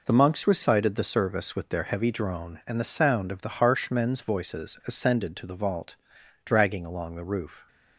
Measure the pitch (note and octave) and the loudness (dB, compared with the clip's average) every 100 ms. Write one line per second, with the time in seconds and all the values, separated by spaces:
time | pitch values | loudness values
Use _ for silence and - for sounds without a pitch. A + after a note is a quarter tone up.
0 | - A#2+ C#3+ D#3 - F#3+ - G#2+ G#2+ G#2 | 4 6 6 4 2 2 4 4 2 0
1 | - A2+ F#2+ F2+ - - - E2+ E2 G2+ | 0 0 0 -2 -4 -6 -4 -4 -4 -2
2 | A#2 A2+ G2+ F2 E2+ F2 - A#2 A#2 - | -2 -2 -4 -4 -8 -12 -8 -4 -2 2
3 | D3+ A#2 F#2 G2 - - A#2+ B2+ - B2 | 2 2 -2 -6 -10 2 4 4 0 -2
4 | A#2 C3 - G2+ - D#2+ D#2+ - - - | 0 -2 -2 -2 -2 -6 -6 -6 0 2
5 | C3 A#2+ F#2 F2 F#2 F#2 G2+ F2 - - | 2 2 -2 -8 -12 -4 -2 -2 -8 -18
6 | _ - - _ - A2 G2+ G2 E2+ F2 | _ -20 -20 _ 2 4 4 2 -6 -8
7 | E2+ E2+ F2 G2+ D#2 - - _ _ | -8 -8 -4 -4 -4 -14 -20 _ _